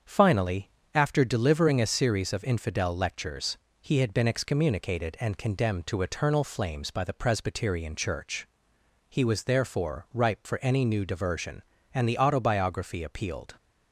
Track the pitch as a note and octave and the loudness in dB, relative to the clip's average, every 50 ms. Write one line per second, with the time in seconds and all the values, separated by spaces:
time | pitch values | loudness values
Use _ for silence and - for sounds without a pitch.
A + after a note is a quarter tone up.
0 | _ - - - G3+ F#3 C#3 G2+ F#2 F2+ F2+ G2 G2 _ _ _ _ _ - D3+ | _ -4 4 6 6 8 8 4 2 0 -2 -4 -6 _ _ _ _ _ 2 2
1 | C#3+ - - D3+ C3 A2 - A#2 A#2 C#3 D#3 D3+ E3+ D#3 C#3 B2+ A2+ - - - | 2 4 4 2 2 4 2 2 4 4 4 6 4 4 4 4 2 0 0 0
2 | C#3 B2+ G#2+ F#2+ F#2 - - F#2+ - C3 B2 A2 - A2 F#2 G#2+ F#2 F2+ F2 F2+ | 2 2 2 0 0 -2 -4 -4 -2 -2 -2 0 -2 -2 -2 0 0 0 0 0
3 | F#2+ E2+ - - - D#2 C#2+ C2+ - - - - _ _ _ _ _ - D#3 C3 | -2 -2 -2 -6 -10 -8 -8 -6 -6 -8 -8 -8 _ _ _ _ _ 0 2 2
4 | C3 A2+ - B2+ A#2 A#2 A2+ - - - D3 C#3+ D#3+ D#3 G#2+ E2+ - - F#2 E2 | 2 2 2 2 2 2 0 -2 -4 -2 0 2 2 2 0 -2 -2 -4 -4 -2
5 | E2 D#2 - - B2 A2 F#2+ - - A#2 G2+ - A#2+ A2+ G2+ F2+ - - - F#2+ | -4 -6 -6 -4 -4 -4 -4 -2 -4 -4 -2 0 0 0 0 -2 -4 -4 -2 -2
6 | F#2 - - - D3+ D3 D3+ D3 C#3 - - - G#2+ E2+ D2+ C#2+ D2 - - F#2 | -2 -4 -2 0 0 2 2 2 0 -2 -4 -4 -4 -4 -4 -8 -10 -8 -6 -4
7 | F2+ - - _ - B2+ A2+ - - G#2+ - - B2+ G#2+ F2+ E2+ E2 D#2 D2+ - | -4 -4 -6 _ 0 0 0 0 -2 -6 -6 -2 -2 -2 -2 -2 -4 -6 -6 -6
8 | - - D#2+ C#2 - - - - - _ _ _ _ _ _ _ _ _ _ _ | -4 -4 -4 -4 -6 -8 -10 -10 -10 _ _ _ _ _ _ _ _ _ _ _
9 | _ _ - C#3+ B2+ A2+ A2 G2+ - - B2+ C3 B2+ - - G#2 F2 D#2 C2+ - | _ _ -2 0 2 2 0 0 0 0 0 0 0 0 -2 -4 -2 -2 -6 -8
10 | - _ - A#2 A#2+ A2+ G2+ _ _ - A#2+ - - B2+ B2+ C3+ C3 A2+ A2 G#2 | -12 _ -2 0 0 0 0 _ _ -6 -6 -2 0 0 2 2 2 0 0 0
11 | G2 F2 G2 D#2+ G2+ F2+ E2+ - - - - - _ _ _ _ _ _ - C3+ | -2 -2 -4 -2 -2 -2 -2 -4 -6 -10 -10 -14 _ _ _ _ _ _ -2 0
12 | A#2+ A#2 A#2+ - C3 C#3+ C#3+ C3+ A2 A#2 G#2+ G2 F#2 F#2 F2+ F#2+ F2 - - F2 | 0 0 2 2 2 2 2 2 2 2 2 2 0 0 -2 -4 -8 -6 -8 -8
13 | D#2+ D2+ _ - A2+ F2+ D2+ A#1+ - - - - _ _ _ _ _ _ | -8 -8 _ -6 -6 -6 -6 -8 -12 -16 -20 -20 _ _ _ _ _ _